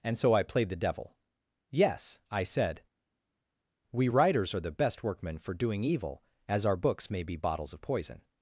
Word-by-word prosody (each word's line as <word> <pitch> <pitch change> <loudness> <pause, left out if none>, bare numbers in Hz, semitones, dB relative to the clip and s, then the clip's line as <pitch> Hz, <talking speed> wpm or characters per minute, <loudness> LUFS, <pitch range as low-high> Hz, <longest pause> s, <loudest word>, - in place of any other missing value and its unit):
And 115 0 -1
so 115 - +6
I - - +5
played 115 -6 0
the 95 - -5
devil. 85 - -4 0.5
"'Yes,' - - +3
I - - 0
said, - - +1 1.1
'we 125 +1 +2
writers 120 - +4
are 95 - -1
the 85 -1 -6
best 75 - 0
workmen 80 -1 -5
for 95 - -8
doing 105 +2 -2
evil, 160 +5 -2 0.2
as 105 +1 +1
our 100 -3 +3
books 90 - 0
may 90 -4 -3
be 85 +1 -7
bottles 75 -1 -3
of - - -17
poison. - - -3
100 Hz, 185 wpm, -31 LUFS, 85-115 Hz, 1.1 s, so